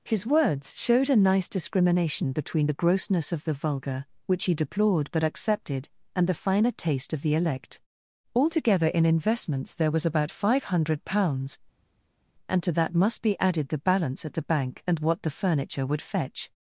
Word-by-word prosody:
His 215 -3 -1
words 245 - +2
showed 250 +3 +3
a 275 - +4
nice 190 -3 +4
discrimination 175 -6 +1
between 150 +1 -1
the 150 -1 -2
grossness 180 -1 +2
of 160 -3 -3
the 155 - -1
vulgar, 140 -2 -4 0.2
which 185 -1 +1
he 180 - +2
deplored 165 0 0
but 160 -1 0
accepted, 155 -5 -1 0.2
and 180 -1 +1
the 185 - +2
finer 200 +8 +1
taste 150 - -2
of 145 - -4
the 150 -2 +1
elect. 155 -5 -2 0.6
Altogether 245 - +3
in 165 0 +2
investments 160 - 0
there 160 -3 0
was 160 +1 0
about 155 -1 0
five 240 +7 0
hundred 160 -4 -1
pounds; 145 -10 -1 0.9
and 185 -2 +1
to 175 - +1
that 165 +2 0
must 200 +8 +2
be 210 -3 +1
added 170 -7 0
the 155 - -3
balance 165 -4 0
at 155 - -8
the 165 - -3
bank 140 -5 -2
and 170 -3 0
what 165 +3 0
the 160 - -2
furniture 140 -5 -2
would 150 +2 -2
fetch. 175 -8 -4
165 Hz, 180 wpm, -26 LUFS, 150-190 Hz, 0.9 s, a